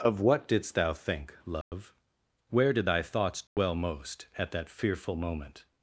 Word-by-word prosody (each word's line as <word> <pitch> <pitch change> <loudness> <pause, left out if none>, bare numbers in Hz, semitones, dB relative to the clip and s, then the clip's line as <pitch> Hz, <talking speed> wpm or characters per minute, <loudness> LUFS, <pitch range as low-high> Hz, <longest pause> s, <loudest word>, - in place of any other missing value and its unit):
"Of 115 -4 +4
what 140 +8 +5
didst 110 -3 +1
thou 80 -2 +3
think, 80 -2 -5
love? 85 +4 -8 0.6
where 130 +4 +6
did 115 -6 +1
thy 85 -2 +4
thoughts 85 - -1
dwell 95 -4 0
most, 85 -5 -5
at - - -3
that - - -4
fearful - - -2
moment?" 80 -4 -6
85 Hz, 165 wpm, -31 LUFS, 80-105 Hz, 0.6 s, where